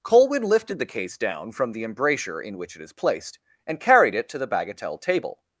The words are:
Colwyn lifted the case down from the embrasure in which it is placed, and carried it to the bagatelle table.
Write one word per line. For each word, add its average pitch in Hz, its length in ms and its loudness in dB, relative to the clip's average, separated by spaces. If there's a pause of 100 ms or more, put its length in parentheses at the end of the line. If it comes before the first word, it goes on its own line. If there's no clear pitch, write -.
Colwyn 269 380 6
lifted 214 380 0
the 127 60 0
case 98 300 -10
down 95 360 -4
from 117 220 -4
the 110 100 -8
embrasure 113 580 -4
in 101 160 -10
which 87 180 -12
it 80 60 -18
is 80 100 -16
placed, - 460 -4 (300)
and 156 120 -8
carried 202 360 6
it 117 140 -2
to 147 100 -10
the 131 80 -4
bagatelle 90 520 -6
table. - 420 -4 (180)